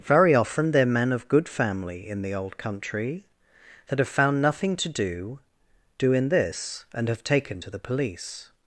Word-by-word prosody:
Very 160 Hz, +3 st, +7 dB
often 150 Hz, +6 st, +2 dB
they're 135 Hz, -4 st, +6 dB
men 120 Hz, 0 st, +2 dB
of 125 Hz, -2 st, -3 dB
good 145 Hz, +4 st, +4 dB
family 95 Hz, -2 st, -4 dB
in 100 Hz, -1 st, -6 dB
the 95 Hz, 0 st, -5 dB
old 95 Hz, -1 st, -7 dB
country 110 Hz, -, -6 dB, 0.6 s
that 135 Hz, 0 st, -4 dB
have 135 Hz, -, +3 dB
found 140 Hz, -1 st, +3 dB
nothing 150 Hz, +6 st, +1 dB
to 175 Hz, -, -1 dB
do 100 Hz, -, -5 dB, 0.6 s
do 130 Hz, -1 st, +3 dB
in 130 Hz, +1 st, +2 dB
this, -, -, -1 dB
and 120 Hz, 0 st, -2 dB
have 115 Hz, -1 st, -3 dB
taken 135 Hz, -10 st, 0 dB
to 90 Hz, -, -12 dB
the 100 Hz, 0 st, -10 dB
police. 125 Hz, -5 st, -6 dB
125 Hz, 180 wpm, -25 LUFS, 100-140 Hz, 0.6 s, Very